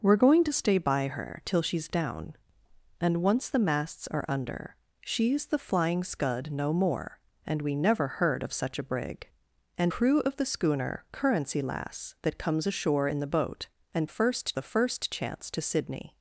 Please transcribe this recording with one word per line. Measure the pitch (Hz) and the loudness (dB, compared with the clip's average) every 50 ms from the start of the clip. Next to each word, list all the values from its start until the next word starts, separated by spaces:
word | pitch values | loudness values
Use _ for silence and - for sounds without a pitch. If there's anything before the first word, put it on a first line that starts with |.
| - | 8
We're | 196 208 208 254 | 6 6 8 8
going | 262 302 339 330 | 8 8 8 6
to | 311 285 | 4 0
stay | - - 214 196 185 | 0 2 2 2 4
by | 165 139 135 139 135 139 | 4 2 2 2 0 -2
her | 135 - - - - - _ | -4 -6 -8 -8 -10 -12 _
till | - - 170 | 0 0 2
she's | 160 - - 160 - | 2 2 -4 -4 -4
down; | - - 175 160 127 85 78 78 147 156 - _ _ _ _ _ _ - - _ - - _ | -2 -2 -2 -2 -2 -4 -6 -8 -10 -12 -16 _ _ _ _ _ _ -20 -20 _ -20 -8 _
and | 175 175 170 170 | 0 0 2 4
once | 175 190 214 262 - - | 4 4 2 2 0 0
the | - 254 | 0 2
masts | 214 170 147 147 147 165 - - - | 2 2 2 0 -2 -4 -10 -14 -10
are | - - 151 - | -4 -4 -4 -2
under, | - 139 135 123 - - - - - - _ _ _ _ _ - | -2 -2 -2 -2 -4 -8 -8 -10 -12 -16 _ _ _ _ _ -10
she's | - - - 226 240 269 294 - | -6 -2 0 2 2 0 -2 -2
the | _ - 277 | _ -4 -4
Flying | - - - 180 165 165 175 180 180 | -2 0 0 2 2 2 0 -2 -2
Scud | - - - 156 131 123 123 135 147 | -6 -4 -2 -2 -2 -2 -2 -4 -6
no | 147 139 143 147 160 | -4 -2 0 0 2
more, | 175 190 180 131 - - - - _ _ _ _ _ _ | 2 2 2 0 -2 -4 -10 -14 _ _ _ _ _ _
and | - 160 151 | -4 -4 -2
we | 147 147 143 | 0 -2 0
never | 143 151 202 226 - 147 | 2 2 2 4 2 0
heard | 135 - - 180 160 127 - | -4 0 0 2 2 2 0
of | - - | -4 -6
such | - - - 135 - - | -4 -4 -4 -4 -4 -6
a | 135 - | -4 -4
brig; | 131 123 131 - - - - - _ _ _ _ _ _ _ _ _ | -4 -4 -4 -6 -8 -10 -14 -20 _ _ _ _ _ _ _ _ _
and | - 175 175 | 0 0 0
crew | - - 233 254 285 302 | 2 2 2 4 4 4
of | - 269 269 | 2 0 -2
the | - 269 | -2 -4
schooner | - - - - 156 147 135 127 127 - - - _ | -4 -2 0 2 2 2 2 -2 -4 -4 -6 -10 _
Currency | - - - 277 233 165 143 - - 147 | -8 -2 0 2 2 2 0 -2 -2 -2
Lass | 135 127 - - - - - - - - - _ | -2 -2 -4 -6 -8 -10 -12 -14 -14 -14 -16 _
that | - 156 151 - | -4 -4 -2 -2
comes | - 175 156 156 156 | -2 0 0 0 0
ashore | 196 196 - - 165 147 143 139 | -2 -4 -2 0 0 2 2 2
in | 143 151 143 | 0 0 -2
the | 143 143 156 | -2 0 0
boat, | 160 135 - - _ - _ _ _ _ _ | 0 0 -2 -6 _ -14 _ _ _ _ _
and | - 170 156 | -2 -2 -2
first | - - - 220 247 247 - - - | -2 0 0 0 0 0 -2 -6 -6
the | - - | -6 -6
first | - - - 226 240 247 - - - - | -8 -2 0 0 0 0 -2 -6 -8 -8
chance | - - - 123 - - - - | -6 -6 -6 -6 -8 -10 -12 -8
to | - 170 | -6 -6
Sydney." | - - - 160 - 143 131 - - - _ _ | -6 -2 -2 -2 -2 -2 -10 -10 -10 -16 _ _